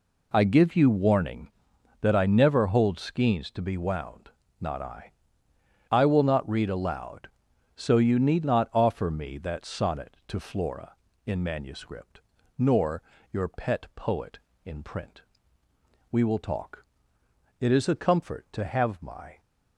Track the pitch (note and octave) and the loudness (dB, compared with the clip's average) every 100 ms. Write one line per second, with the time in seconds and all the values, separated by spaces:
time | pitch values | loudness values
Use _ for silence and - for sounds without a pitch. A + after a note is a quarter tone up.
0 | _ _ _ A2 G#2 C3 E3+ F3 C#3 G#2 | _ _ _ 2 4 4 4 4 4 4
1 | G2+ G#2 D2 A#1 - _ _ _ _ _ | 2 2 0 -8 -18 _ _ _ _ _
2 | G#2+ G#2 F#2+ G#2+ C#3+ C#3+ G#2 A#2 G#2+ F2 | 0 2 4 6 6 4 2 2 2 0
3 | - - B2 F2+ C#2 - F#2 F#2 F2 F#2 | -10 -2 0 0 -6 -8 -6 -4 -4 -4
4 | C2+ - - _ _ _ E2 C2+ B1+ - | -8 -16 -20 _ _ _ -8 -8 -10 -14
5 | - _ _ _ _ _ _ _ _ A#2 | -20 _ _ _ _ _ _ _ _ 2
6 | D3 D3 C#3 C3+ - A2 G#2 F#2+ F#2 C2+ | 4 4 4 2 0 0 0 -2 -4 -6
7 | A#1+ - - _ _ _ _ - - A#2 | -10 -16 -20 _ _ _ _ -12 2 4
8 | A#2 B2 C3+ E3+ D3+ A#2 A2+ A2+ A#2 - | 4 4 2 0 2 0 2 2 2 0
9 | F2+ D#2 C#2+ C#2 F2 E2 - - F#2+ D2+ | -4 -4 -8 -8 -8 -8 -10 -4 -4 -4
10 | A#1+ _ - G2 - G2+ E2 B1+ - _ | -10 _ -10 -10 -6 -6 -4 -6 -16 _
11 | _ _ - F#2+ F2 D#2 C2+ C2+ - B1+ | _ _ -6 -2 -2 -4 -8 -14 -14 -16
12 | - _ _ _ _ - B2+ A#2 D#2+ E2 | -16 _ _ _ _ -2 2 2 0 -4
13 | _ _ _ G2 F#2 - - A#2 - - | _ _ _ -6 -6 -6 -6 -6 -8 -10
14 | - E2+ A1+ - _ _ - D2+ D2 F#2+ | -6 -4 -6 -18 _ _ -14 -14 -10 -12
15 | D2+ - _ _ _ _ _ _ _ _ | -12 -20 _ _ _ _ _ _ _ _
16 | _ A#2+ A2+ A2 - B1 - - _ _ | _ 0 0 -2 -4 -8 -8 -20 _ _
17 | _ _ _ _ _ _ B2 C3+ D3+ D#3+ | _ _ _ _ _ _ 0 2 0 -2
18 | - F3 - - _ - F#2+ B2+ A#2+ F#2+ | 2 0 0 -12 _ -8 -4 -2 -2 -4
19 | D2 - - - _ _ _ | -14 -16 -18 -20 _ _ _